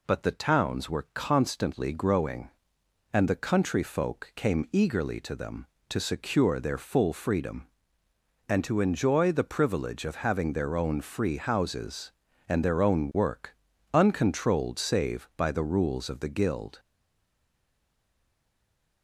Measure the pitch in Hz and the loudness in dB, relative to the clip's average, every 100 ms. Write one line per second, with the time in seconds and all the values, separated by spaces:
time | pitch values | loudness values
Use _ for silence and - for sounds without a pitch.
0 | - 95 90 - - 156 78 64 - 78 | -2 0 0 -2 2 2 2 -2 -4 -6
1 | - - - 143 127 - 85 67 65 80 | -6 -10 2 2 2 0 -4 -2 -4 0
2 | 95 98 76 62 58 _ _ _ _ _ | 2 2 0 -6 -12 _ _ _ _ _
3 | _ 107 95 92 - 185 - 101 80 - | _ 2 2 0 2 0 2 -2 -2 -4
4 | 64 - - - 113 82 76 190 208 104 | -4 -6 -16 -4 0 0 0 0 2 0
5 | 69 58 - 62 55 57 - _ _ 95 | -4 -6 -10 -10 -8 -10 -14 _ _ -6
6 | - 85 - 151 113 67 73 69 - 139 | -4 -6 0 2 2 2 -4 -6 -2 0
7 | 90 - - 95 62 57 - _ _ _ | 2 0 -2 -2 -2 -10 -16 _ _ _
8 | _ _ _ _ - 101 - 107 95 85 | _ _ _ _ -2 0 0 0 2 2
9 | 131 143 180 147 - - 147 90 62 60 | 2 4 2 0 -2 0 0 0 -4 -6
10 | 78 - 120 95 80 76 71 85 82 76 | -8 -4 -2 0 0 0 -2 0 0 -2
11 | - - 104 69 - 110 87 64 53 - | -4 -2 -2 -2 0 0 0 -4 -8 -12
12 | - _ _ _ - 82 87 82 101 85 | -16 _ _ _ -2 2 2 4 4 4
13 | 73 87 90 57 - _ _ _ _ 151 | 2 0 0 -2 -16 _ _ _ _ 4
14 | 202 - 110 - 123 85 62 62 - - | 4 4 0 2 0 0 0 -6 -2 0
15 | 67 60 - - 82 76 76 95 85 64 | 0 -4 -12 -2 -2 0 0 2 2 -2
16 | 65 65 76 73 95 64 53 - _ _ | -6 -6 -6 0 0 -2 -10 -16 _ _
17 | _ _ _ _ _ _ _ _ _ _ | _ _ _ _ _ _ _ _ _ _
18 | _ _ _ _ _ _ _ _ _ _ | _ _ _ _ _ _ _ _ _ _